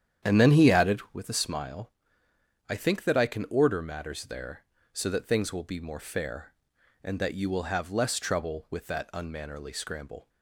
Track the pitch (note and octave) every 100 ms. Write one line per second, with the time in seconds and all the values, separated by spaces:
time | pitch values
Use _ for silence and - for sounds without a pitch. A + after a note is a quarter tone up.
0 | _ _ G#2+ G#2 B2 D3+ D3 F2+ F2+ G2+
1 | - G2 - A2+ - D#2 C2+ D2+ A2+ _
2 | _ _ _ _ _ _ - G#2 - G3
3 | - C3 A#2+ G#2+ - B2 D3 F2+ E2 D2+
4 | D#2 C#2+ - B1 B1 - _ _ _ -
5 | G2 F#2+ - A2+ G2 F2+ D#2+ F2 E2 D2+
6 | - F#2 D2+ A#1+ - _ _ _ _ _
7 | - F#2+ F#2+ F#2+ F#2+ F#2 E2 F#2 E2+ G#2
8 | B2 - - F2+ E2 D#2 - E2+ - D#2+
9 | - F2 E2+ D#2 D2 D2 C#2 C2+ - D#2
10 | C#2+ A#1 _ _